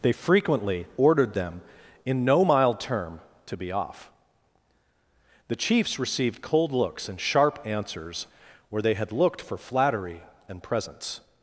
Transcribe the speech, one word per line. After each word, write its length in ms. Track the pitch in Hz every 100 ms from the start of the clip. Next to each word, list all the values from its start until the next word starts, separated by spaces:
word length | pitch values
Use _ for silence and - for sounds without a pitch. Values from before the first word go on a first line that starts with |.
They 100 | 123
frequently 760 | - - 196 196 135 101 90 85 -
ordered 360 | 139 156 120
them 280 | 101 87 87 - - - _
in 200 | 127 131
no 180 | 123 151
mild 380 | 185 139 131 110
term 420 | - 117 85 82 - _ -
to 100 | 90
be 140 | 90
off. 400 | 98 87 - - _ _ _ _ _ _ _ _ _ _ _ _ _ _
The 80 |
chiefs 440 | 117 - 233 196 -
received 420 | 123 - 123 -
cold 300 | - 156 165
looks 380 | 131 95 - -
and 100 | 92
sharp 400 | - 139 147 -
answers 600 | 107 107 98 85 82 85 - _ - - _
where 120 | 107
they 120 | 110
had 180 | 107 107
looked 300 | 107 175 -
for 160 | - 95
flattery 640 | - 127 139 113 90 85 - _ -
and 140 | 92
presents. 600 | - 117 90 - - - _ _